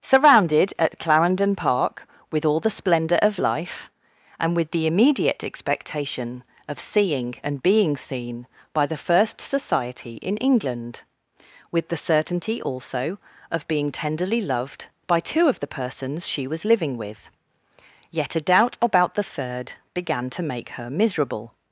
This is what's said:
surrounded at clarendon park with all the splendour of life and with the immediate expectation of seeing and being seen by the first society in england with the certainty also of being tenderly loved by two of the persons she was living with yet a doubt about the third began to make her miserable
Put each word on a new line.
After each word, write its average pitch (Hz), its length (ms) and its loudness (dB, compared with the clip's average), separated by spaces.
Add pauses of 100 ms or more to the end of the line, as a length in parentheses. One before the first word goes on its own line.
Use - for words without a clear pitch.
surrounded 202 760 6
at - 180 0
clarendon 180 580 2
park 139 520 -2 (240)
with 156 120 -2
all 156 160 2
the 208 120 0
splendour 165 500 0
of 208 160 2
life 139 540 -4 (480)
and 170 160 0
with 165 160 0
the 160 160 0
immediate 220 560 2
expectation - 1000 -6 (240)
of 147 120 -8
seeing 139 640 0
and 143 180 -4
being 185 340 4
seen 120 520 -8 (260)
by 147 140 2
the 151 100 -4
first 185 420 2
society 123 760 -4
in 202 220 -4
england 127 680 0 (680)
with 165 180 0
the 165 80 -2
certainty 175 600 0
also 135 600 -6 (320)
of 156 160 -6
being 147 240 -2
tenderly 170 500 -4
loved 135 460 -6 (200)
by 170 140 2
two 330 260 0
of 254 140 0
the - 120 -6
persons 135 540 -6
she 135 220 -4
was 165 160 -6
living 185 320 2
with 107 320 -10 (840)
yet 160 240 -2
a 160 60 2
doubt 185 420 4
about 185 320 4
the - 140 -2
third 123 460 -6 (200)
began 139 340 -2
to - 140 -4
make 123 280 -4
her 120 200 -8
miserable 135 640 0 (160)